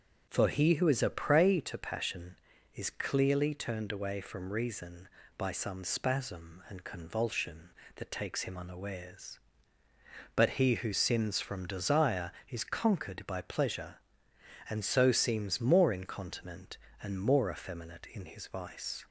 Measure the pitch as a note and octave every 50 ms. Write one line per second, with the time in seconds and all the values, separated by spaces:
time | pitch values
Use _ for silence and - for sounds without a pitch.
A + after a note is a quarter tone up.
0 | _ _ _ _ _ _ - - A2+ F#2+ - C3 D3+ E3 E3+ D3+ F3 E3 C3 -
1 | A#2+ G#2 - - - - C#3+ D#3 F3+ G3 G3 E3 - - - - - - - F#2
2 | - - - F2 E2+ F2+ F#2 _ _ _ _ _ _ _ _ - G2 - _ _
3 | - - - C3+ C3+ C#3 C#3 C#3+ D3 D3+ D3 - - - A2+ A2 A2 G2 G#2 G2
4 | G2+ G2 G2+ G2+ F#2+ - - G2 F#2 F#2+ G2+ A2 A#2+ A#2+ G#2+ - F2 E2+ F2 F2
5 | F2+ - - - - - _ - G2 F#2+ F#2 - - G#2 F#2+ F#2 F#2+ - - -
6 | - C3 C3 C#3 B2+ - F#2+ E2 E2 E2 E2 F#2 - - G2+ F2+ - - - F2+
7 | E2 E2 - A2 A#2 A2+ - - - - D#2 D#2+ E2 - _ - - - - -
8 | - - - - G#2+ F#2 - - - - F#2+ F2+ F2+ F2+ F2+ F2+ G2 G2+ G2 F2+
9 | F2 F2+ F#2 - - - - - _ _ _ _ _ _ _ _ _ _ _ _
10 | _ - - - - - _ - A#2 - - - C3 C3 A#2 F#2+ - A2 G2 -
11 | - - B2 A2+ A2 G#2+ G2 - - - G2+ F#2+ F#2 F2 G2+ F#2 F2+ - C#3+ D#3
12 | D#3 B2+ G2+ F#2 F2 F2 - - - - B2 A2+ - - - - - A3+ G3+ D#3
13 | - - - - F#2+ - F#2 F#2 - _ - - C#3+ A#2+ - - E2 E2+ - -
14 | _ _ _ _ _ _ _ _ - - - - - - G#2+ A2 G2 - - C3
15 | B2+ C3 A2+ - - B2+ A2+ G#2+ G#2 G2 - - A#2+ B2 D#3+ F#3+ F3+ C3 G2 F#2
16 | F#2+ - - - F#2+ E2+ - - - F#2 F2 F2+ G2 - - - - - - -
17 | - G2+ G2+ F#2+ G2 A#2 C#3 C#3 A2 F#2 D#2+ - - - F2 E2+ E2 E2 E2+ -
18 | - - - G#2+ F#2 - - G#2+ - - - F#2+ F2+ F2+ - - - - - -
19 | - _